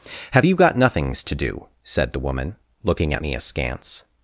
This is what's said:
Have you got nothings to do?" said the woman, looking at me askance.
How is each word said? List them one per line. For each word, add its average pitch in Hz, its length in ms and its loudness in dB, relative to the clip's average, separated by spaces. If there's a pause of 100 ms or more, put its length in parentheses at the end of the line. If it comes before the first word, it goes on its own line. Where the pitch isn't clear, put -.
(300)
Have 127 140 6
you 185 120 4
got 175 200 6
nothings 101 480 2
to - 100 -2
do?" 65 320 -6 (160)
said - 300 -2
the 69 80 -4
woman, 67 360 -4 (280)
looking 82 300 0
at 71 120 -4
me 73 140 -4
askance. - 720 -4 (180)